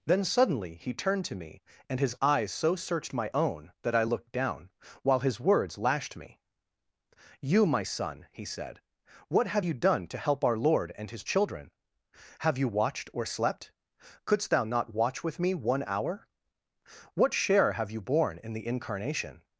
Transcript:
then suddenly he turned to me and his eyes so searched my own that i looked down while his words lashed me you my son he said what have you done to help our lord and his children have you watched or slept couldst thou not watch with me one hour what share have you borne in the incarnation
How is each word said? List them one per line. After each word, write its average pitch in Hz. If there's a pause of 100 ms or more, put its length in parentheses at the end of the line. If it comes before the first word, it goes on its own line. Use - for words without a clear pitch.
then 190
suddenly 127
he 117
turned 190
to -
me 82 (260)
and 131
his 127
eyes 135
so 170
searched -
my 117
own 98 (100)
that 117
i 113
looked 117
down 92 (320)
while 135
his 120
words 123
lashed 127
me - (1000)
you 185
my 127
son 78
he 104
said 69 (480)
what 208
have 180
you 175
done 131
to 120
help 143
our 117
lord 113
and 107
his 113
children 78 (680)
have 147
you 135
watched 107
or 120
slept - (540)
couldst -
thou 127
not 117
watch 113
with 165
me 185
one 135
hour 120 (880)
what 226
share 185
have 104
you 110
borne 120
in 113
the 110
incarnation 117 (160)